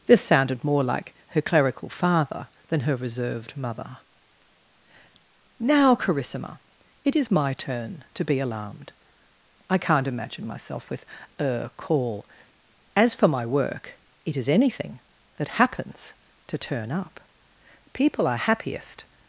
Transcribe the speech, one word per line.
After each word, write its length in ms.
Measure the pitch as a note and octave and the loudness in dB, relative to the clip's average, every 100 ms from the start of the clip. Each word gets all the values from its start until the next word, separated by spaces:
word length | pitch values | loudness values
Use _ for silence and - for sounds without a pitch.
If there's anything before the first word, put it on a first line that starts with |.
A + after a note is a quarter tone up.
| - | 8
This 140 | A#3 | 6
sounded 420 | - D3 C3 B2+ | 8 4 4 -2
more 200 | D3 D3 | 0 2
like 300 | B2+ C3+ - _ _ | 2 -2 -6 _ _
her 140 | E3 | -4
clerical 480 | - E3 C3+ - - | 2 2 2 -2 -14
father 580 | - F3+ F3 C#3+ - - _ _ | -2 2 2 0 -6 -12 _ _
than 120 | D#3+ | -2
her 140 | B2 | 0
reserved 600 | B2+ B2 A#2+ B2 A#2+ A2+ | -2 -4 -4 -4 -4 -10
mother.'' 440 | C#3 B2+ A#2 A#2+ B2+ _ _ _ _ _ _ _ _ _ - - _ _ _ _ _ | -8 -8 -8 -12 -18 _ _ _ _ _ _ _ _ _ -20 -20 _ _ _ _ _
Now, 340 | A#3 D4 C4+ | 2 6 6
Carissima, 640 | A#3+ - C#3+ B2+ C3 - - _ _ _ _ | 4 2 0 -2 -6 -8 -14 _ _ _ _
it 100 | C#4 | 0
is 140 | D4+ B3+ | 0 2
my 240 | E3+ C#3 | 2 2
turn 500 | - - B2 A#2 C#3+ - | -2 -6 -6 -6 -10 -14
to 100 | - | -6
be 140 | D#3 C3+ | -2 0
alarmed. 540 | C3+ A2 G#2 G2+ C#3+ _ _ _ _ _ _ _ - | -2 -4 -8 -12 -18 _ _ _ _ _ _ _ 0
I 80 | F#3 | 0
can't 300 | - D3 C3 | 4 2 2
imagine 400 | B2 A2+ - A#2+ | -4 -8 -8 -10
myself 420 | A#2 - B2+ - | -10 -8 -10 -8
with 160 | C3 - - - - | -10 -10 -20 -20 -4
a' 320 | C#3+ A#2+ A2+ - | -2 -2 -6 -12
call.' 480 | - D#3 B2 G#2 - - - _ _ _ _ - | 0 0 0 -6 -12 -20 -20 _ _ _ _ 2
As 180 | A#3 | 2
for 140 | - F#3 | 4 2
my 180 | C3+ A#2 | 2 0
work, 540 | C#3 B2+ - - - _ _ | 0 0 -4 -12 -20 _ _
it 140 | - C3+ | -6 -2
is 100 | A#2+ | 2
anything 540 | F3 C4+ - - C3 _ _ _ - | 4 4 0 -10 -12 _ _ _ -8
that 240 | D3+ - | -6 2
happens 540 | B3+ - - - - - _ _ - | 2 2 -10 -12 -14 -16 _ _ -10
to 100 | C#3 | -6
turn 340 | - C3 A2 | -4 -4 -4
up." 280 | E3+ F3+ - _ _ _ _ _ - _ | -6 -6 -14 _ _ _ _ _ -20 _
People 340 | - C#4+ - D#3 | 0 0 4 0
are 120 | A#2 | 2
happiest 680 | - A3+ - - - - - _ | 0 0 -2 -8 -10 -14 -16 _